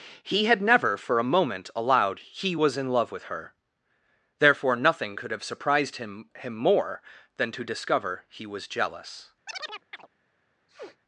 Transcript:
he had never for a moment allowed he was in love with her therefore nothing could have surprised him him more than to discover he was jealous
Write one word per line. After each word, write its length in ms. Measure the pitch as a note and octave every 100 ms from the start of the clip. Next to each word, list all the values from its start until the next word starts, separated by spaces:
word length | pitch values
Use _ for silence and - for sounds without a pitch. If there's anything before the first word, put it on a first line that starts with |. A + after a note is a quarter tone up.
| - -
he 220 | - F#3+
had 160 | G#3+ A3
never 360 | G3+ A#3+ A#2 G2+
for 220 | - A#2+
a 140 | A#2+
moment 360 | F3 D3 F#2+ -
allowed 440 | A#2 A#2 B2+ G2+ F#2
he 360 | - - F#3+
was 240 | E3 D3+ C#3
in 120 | C3
love 220 | B2 A2+
with 120 | F#2
her 300 | - E2+ E2 _ _ _ _ _ _ _ _ _
therefore 400 | D3 C#3 C3+ A#2+
nothing 400 | D3+ D#3+ G#2+ G2+
could 120 | A#2+
have 140 | A2
surprised 540 | - A#2 D3 D3 C#3 -
him 320 | A2 G2+ A2+ -
him 180 | B2+ A2
more 460 | C#3+ F#3+ F2 F#2+ - - _ -
than 160 | A#2+
to 140 | A2+ A2+
discover 580 | G#2+ - C#3+ G2+ F2+ _
he 160 | - G#2+
was 200 | G2+ -
jealous 680 | A#2 F#2 E2+ - - - _ - F5+ D5+ G#4+ _ - - _ _ _ _ _ _ - A4 _